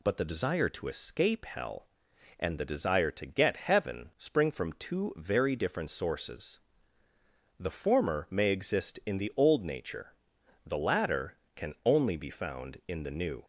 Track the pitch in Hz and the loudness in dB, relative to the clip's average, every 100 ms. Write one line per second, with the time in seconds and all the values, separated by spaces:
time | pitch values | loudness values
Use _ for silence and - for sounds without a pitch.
0 | - - 82 82 131 175 87 - 67 - | 0 0 -4 0 0 2 0 -2 -6 -4
1 | - - 190 226 - - 60 50 - _ | -4 0 0 0 -8 -8 -8 -10 -14 _
2 | _ _ - - 85 78 71 76 - 92 | _ _ -20 -4 -4 -2 -4 -2 2 4
3 | 80 - 69 - 143 - - 202 65 60 | 2 -2 -6 2 2 2 2 2 2 -10
4 | - _ - 151 151 - 82 - - 180 | -14 _ -2 2 2 0 -4 -4 -6 -4
5 | 196 - 82 107 135 127 92 - 78 - | -4 -6 0 2 2 0 -2 -2 -8 -4
6 | 87 76 - 60 - - _ _ _ _ | -2 -2 -6 -10 -14 -16 _ _ _ _
7 | _ _ _ _ _ _ 90 - - 269 | _ _ _ _ _ _ -8 -2 4 4
8 | - 76 - 95 104 98 95 101 - - | 4 0 0 2 4 2 2 0 0 -6
9 | - 98 107 - 147 147 87 65 - 57 | -4 -4 -2 4 6 6 0 -8 -8 -12
10 | - _ _ _ _ _ - 76 82 185 | -14 _ _ _ _ _ -4 -2 2 2
11 | 220 71 73 _ _ - 78 - 117 151 | 2 -2 -2 _ _ -8 -8 0 4 4
12 | 123 80 73 - 87 65 65 - - 85 | 4 -2 -6 -6 -6 -6 -10 -10 -8 -6
13 | 69 73 87 64 | -4 -2 -4 -4